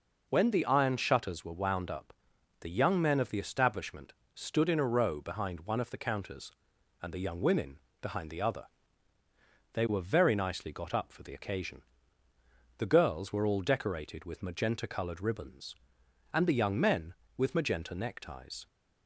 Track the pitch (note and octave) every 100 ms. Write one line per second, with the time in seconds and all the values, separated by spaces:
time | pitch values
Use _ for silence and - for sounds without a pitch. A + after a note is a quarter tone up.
0 | _ _ _ C#3+ A#3 G3+ - C#3 C3+ B2+
1 | - B2 - E2+ E2+ E2+ F#2+ F#2 F2+ D2+
2 | - - _ _ _ _ E2+ F2+ C#3+ F#3+
3 | D#3+ C#3+ B2 G#2 F#2+ - B2+ G#2 - D2+
4 | C2+ _ _ - - D#3 D#3+ D#3+ C3 A#2+
5 | G#2+ D2+ E2 F#2 G2 F2 F2+ A2+ A#2+ -
6 | - G#2 F#2 C#2 - _ _ _ _ _
7 | F2 F#2 F#2 E2+ F#2+ F#3+ C#2 C#2 _ _
8 | - G2 D#2+ D#2+ A2 E2+ G1+ _ _ _
9 | _ _ _ _ _ _ _ - A2+ G2+
10 | F2+ D3 F3 G#2 F#2 F2+ - - E2+ A2+
11 | - - D#2 C#2 - F#2+ E2 - _ _
12 | _ _ _ _ _ _ _ - G2+ D#3+
13 | D3+ D#2+ G2+ G#2 G#2 G2+ F2+ C3 G#2+ E2
14 | D2+ F2 F2 E2 F#2+ E2+ A2 A2+ - -
15 | F2+ E2+ G#2 A2 C#2 C2+ - - _ _
16 | _ _ _ D#3 F3 B2+ G#2 G2+ G#3 A#2
17 | E2 - _ - B2+ E3 C#3+ E2+ E2+ F2
18 | A2+ - - C2 C2 - - _ _ _